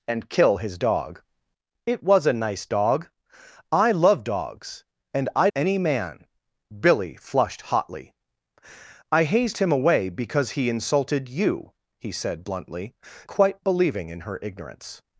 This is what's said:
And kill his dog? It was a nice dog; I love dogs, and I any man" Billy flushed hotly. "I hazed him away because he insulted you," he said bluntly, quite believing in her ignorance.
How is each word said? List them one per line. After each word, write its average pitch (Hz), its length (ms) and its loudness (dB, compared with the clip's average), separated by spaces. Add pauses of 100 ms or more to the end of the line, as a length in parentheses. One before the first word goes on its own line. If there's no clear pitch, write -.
And 113 240 -4
kill 120 260 4
his 92 220 -6
dog? 87 420 -2 (640)
It 240 160 -2
was 185 240 4
a 143 80 4
nice 110 320 -4
dog; 117 420 0 (640)
I 202 200 4
love 175 320 4
dogs, 90 600 -6 (300)
and 139 220 0
I 135 180 4
any 180 220 0
man" 131 500 -2 (520)
Billy 104 380 2
flushed - 460 -2
hotly. 90 500 -4 (1000)
"I 160 140 2
hazed 220 320 0
him 180 160 2
away 131 360 2
because 117 420 -2
he 127 180 0
insulted 135 580 0
you," 127 460 -2 (260)
he 98 140 -8
said 87 320 -6
bluntly, 92 500 -8 (320)
quite 196 360 2
believing 156 460 0
in 87 120 -10
her 101 200 -8
ignorance. 87 600 -14 (160)